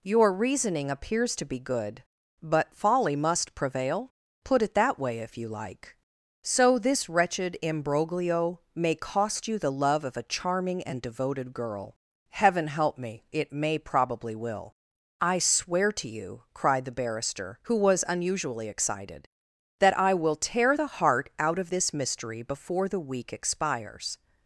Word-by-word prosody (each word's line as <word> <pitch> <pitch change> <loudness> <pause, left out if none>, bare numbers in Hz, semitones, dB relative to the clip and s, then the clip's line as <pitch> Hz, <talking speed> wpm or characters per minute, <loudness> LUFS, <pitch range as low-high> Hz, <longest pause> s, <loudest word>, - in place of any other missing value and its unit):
"Your 210 +1 +6
reasoning 215 - 0
appears 225 - -1
to 165 - -5
be 130 -3 -7
good, 120 -1 -5 0.4
but" 160 -1 +1
folly 210 - +3
must 165 +4 +1
prevail?" 135 - -3 0.3
"Put 260 -4 +3
it 210 - -2
that 225 +6 +4
way 120 -4 -3
if 110 +1 -11
you 115 -1 -7
like." 110 -1 -11 0.5
"So 250 0 +5
this 260 +2 +1
wretched 175 +2 +1
imbroglio 170 +3 -1
may 165 -1 +1
cost 205 +8 -1
you 220 -1 -2
the 145 -7 0
love 140 +2 +1
of 130 -3 -7
a 120 - -5
charming 180 +6 -2
and 125 -2 -8
devoted 130 +1 -5
girl?" 105 -6 -7 0.3
"Heaven 185 -5 +4
help 155 -1 0
me, 115 -3 -11
it 155 -2 -3
may 155 +2 0
probably 120 -6 -1
will." 110 -2 -8 0.5
"I 175 +1 +3
swear 180 +4 +4
to - - -6
you," 110 0 -12
cried 130 -1 +2
the 130 - -8
barrister, 115 -3 -4
who 235 - 0
was 195 -4 +5
unusually 175 - -2
excited, 100 -1 -3 0.5
"that 195 -1 +7
I 190 0 +4
will 160 -3 +1
tear 245 - +3
the 305 0 0
heart - - +2
out 160 +4 +2
of 185 -1 -4
this 180 -2 +1
mystery 115 -4 -4
before 160 +9 -3
the 195 -1 -3
week 130 -6 -8
expires." - - -3
160 Hz, 155 wpm, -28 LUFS, 130-190 Hz, 0.5 s, that